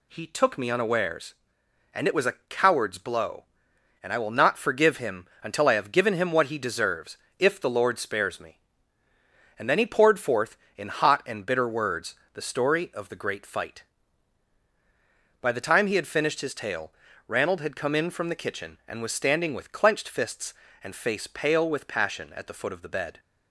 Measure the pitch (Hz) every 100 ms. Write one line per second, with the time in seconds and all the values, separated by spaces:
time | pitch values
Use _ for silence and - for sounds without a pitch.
0 | _ - 165 - 262 - 120 120 113 117
1 | 92 82 - _ _ _ _ _ _ -
2 | 233 160 123 - _ - 190 156 104 95
3 | - 117 98 - _ _ _ _ _ _
4 | 92 113 107 120 170 - 147 127 156 127
5 | 117 92 87 _ 107 - 147 110 101 160
6 | 202 170 180 160 139 151 123 113 104 82
7 | 78 - _ _ 180 - 135 120 123 120
8 | - 107 98 - 82 _ _ _ _ _
9 | _ _ _ _ _ - 110 165 240 -
10 | 214 202 - 113 110 - _ - 101 -
11 | 156 143 - 107 92 127 123 113 104 82
12 | - - _ - - - 127 160 175 107
13 | 101 95 104 101 - 107 85 - _ _
14 | _ _ _ _ _ _ _ _ _ _
15 | _ _ _ _ 123 120 - 170 208 190
16 | 147 160 151 - 139 - 110 82 78 _
17 | - - - 117 147 190 147 - 147 151
18 | 170 - 170 165 131 - 82 82 - 113
19 | 113 - 143 156 170 110 - - 208 -
20 | - - 120 - - - - - 101 -
21 | 120 107 - - 147 160 165 143 - 117
22 | 101 - 76 90 - - 104 90 92 95
23 | 82 - _ _ _